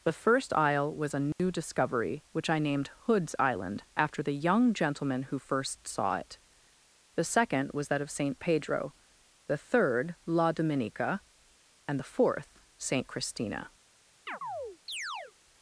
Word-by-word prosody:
The 165 - +2
first 240 +10 +4
isle 145 -1 +4
was 150 -2 -3
a 140 - 0
new 155 +6 0
discovery, 150 -3 -1
which 160 +1 -2
I 160 - +4
named 140 -2 0
Hood's 205 -10 +2
Island, - - +1
after 150 0 +1
the 145 - -1
young 180 +12 +5
gentleman 145 -7 0
who 140 +1 -4
first 135 0 -3
saw - - 0
it, - - -11 0.8
the 170 - +2
second 160 -10 +3
was 145 0 -3
that 145 -1 +2
of 145 - -5
Saint 145 -2 -2
Pedro, 160 -4 0 0.5
the - - +1
third 165 +9 +2
La 165 -1 +4
Dominica, 155 - -1 0.6
and - - -2
the - - -8
fourth - - 0 0.2
Saint - - -1
Christina. - - -4
150 Hz, 140 wpm, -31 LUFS, 140-170 Hz, 0.8 s, young